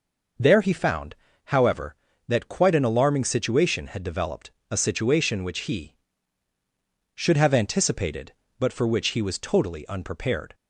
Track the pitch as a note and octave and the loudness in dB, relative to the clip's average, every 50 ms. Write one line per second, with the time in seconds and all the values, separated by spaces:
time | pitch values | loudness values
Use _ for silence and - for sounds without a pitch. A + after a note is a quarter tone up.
0 | _ _ _ _ _ _ _ - A#2+ C#3 F#3 A3 G3 G3 F3+ - - D#3 F#2 D2+ | _ _ _ _ _ _ _ 0 4 6 6 6 6 2 -2 0 0 -2 -2 -2
1 | C#2+ - - _ _ _ _ _ _ - - C3+ B2 A2 E2+ - C#2 D2 - _ | -6 -12 -18 _ _ _ _ _ _ 0 2 4 4 4 2 -2 -8 -12 -14 _
2 | _ _ _ _ _ - A#2+ A2+ - _ - - F3 F#3+ E3 D3+ C3+ A#2 A2+ A#2+ | _ _ _ _ _ -2 -2 -2 -2 _ 0 2 2 4 4 4 2 2 2 2
3 | C3 D3 C#3+ C#3 A#2+ - - A#2 - - A2+ C#3 F3+ E3 - G2 D2 - - G2+ | 2 2 2 0 -2 -2 -2 -2 -2 0 2 2 2 2 -2 -6 -8 -10 -10 -8
4 | F2 F2+ D#2+ F#2 E2+ E2 C#2 - - - _ _ _ _ G#2+ G2+ - G#2+ G2 - | -8 -6 -4 -4 -4 -4 -6 -12 -14 -20 _ _ _ _ -4 -2 -2 -2 -2 0
5 | A2 A#2 D3 E3 D#3 - A2+ G2 F2+ F#2 F2 - - - A#2+ F2+ D2 - _ _ | 2 2 2 2 2 -2 -4 -4 -4 -6 -6 -6 -6 -6 -6 -8 -8 -14 _ _
6 | _ _ _ _ _ _ _ _ _ _ _ _ _ _ _ _ _ _ _ _ | _ _ _ _ _ _ _ _ _ _ _ _ _ _ _ _ _ _ _ _
7 | _ _ _ - - - E3+ C#3+ D#3 D3 C3+ B2 G#2 - - G3+ - - C3+ - | _ _ _ -4 0 2 4 4 4 4 4 2 2 2 0 -2 0 0 -2 -2
8 | G2+ D#2+ C#2 C2+ C2 - _ _ _ _ _ _ C3 B2 - - B2 A2+ A2+ G#2 | -4 -4 -6 -8 -14 -14 _ _ _ _ _ _ -4 -4 0 0 0 0 0 0
9 | - - - A#2 G#2 F#2+ F2 - - - - G3 D3 F2+ E2+ D#2 - - G2 F#2+ | 0 -2 -2 -2 -2 -2 -4 -6 -6 0 0 2 2 0 -6 -10 -10 -8 -8 -8
10 | F2 - F2+ - - C3+ A2+ D2+ - - - _ _ | -8 -8 -10 -6 -4 -4 -4 -4 -6 -12 -20 _ _